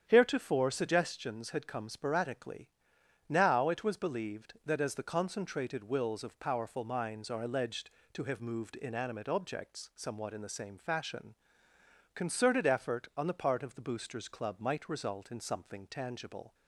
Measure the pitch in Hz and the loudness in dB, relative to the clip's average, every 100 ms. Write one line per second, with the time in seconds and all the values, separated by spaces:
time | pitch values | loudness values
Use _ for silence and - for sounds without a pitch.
0 | _ 226 240 277 - 139 131 - 131 170 | _ 10 10 2 2 4 4 2 4 4
1 | 170 - 127 110 113 156 - 123 110 - | 4 -4 -8 -8 -6 -6 -4 -8 -8 -6
2 | 143 160 156 117 - - - _ _ _ | 0 0 0 -6 -10 -12 -14 _ _ _
3 | _ _ - 151 190 123 143 170 214 185 | _ _ 0 6 6 6 4 2 -2 -2
4 | 180 120 107 104 - - 147 151 143 - | -2 -2 -4 -6 -12 -12 -2 0 0 -2
5 | - 165 180 214 185 151 127 131 101 139 | -2 0 0 -2 -4 -2 -2 -4 -2 0
6 | 117 107 117 - 147 123 113 131 113 127 | 0 -2 -6 -6 -2 -2 -2 -6 -4 -2
7 | 113 110 107 113 120 131 120 - - _ | -2 -6 -6 -4 0 0 0 -4 -10 _
8 | _ - 135 117 117 113 107 - 127 113 | _ -6 -4 -4 -2 -4 -4 -8 -4 -2
9 | 127 110 107 180 185 - - - - - | -2 -4 -2 -2 -2 -8 -8 -14 -14 -8
10 | - 110 107 107 104 - 104 98 - 160 | -8 -4 -6 -6 -8 -8 -8 -8 -2 -2
11 | - - - - _ _ _ _ - - | -2 -10 -12 -20 _ _ _ _ -20 -20
12 | _ - 175 - 247 254 156 127 - 117 | _ -4 -2 4 6 6 4 4 2 -4
13 | - - 156 180 143 123 135 - 120 117 | -4 -2 -2 0 2 2 -2 -8 -4 -4
14 | - 117 - - 110 95 113 147 - 151 | -4 -10 -10 -6 -6 -2 -2 -2 -4 -4
15 | 113 98 - 120 - 101 - 101 98 - | -4 -4 -8 -10 -4 -6 -6 -12 -10 -6
16 | 127 120 120 110 - _ | -6 -6 -10 -12 -12 _